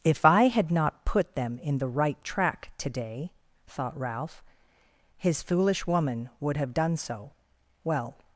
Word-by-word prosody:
'If 160 -1 +3
I 205 +11 +10
had 215 -9 +2
not 160 -3 +1
put 200 -5 0
them 120 -3 -3
in 145 0 -1
the 135 0 -2
right 145 +2 0
track - - -1
today,' 130 +4 -6 0.3
thought 135 +2 -6
Ralph, 130 +5 -6 0.7
'his 175 -6 0
foolish 185 +1 +2
woman 135 -9 0
would 145 0 -1
have 140 -4 -2
done 160 +3 +1
so. 120 -8 -7 0.5
Well. - - -2
150 Hz, 150 wpm, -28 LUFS, 125-170 Hz, 0.7 s, I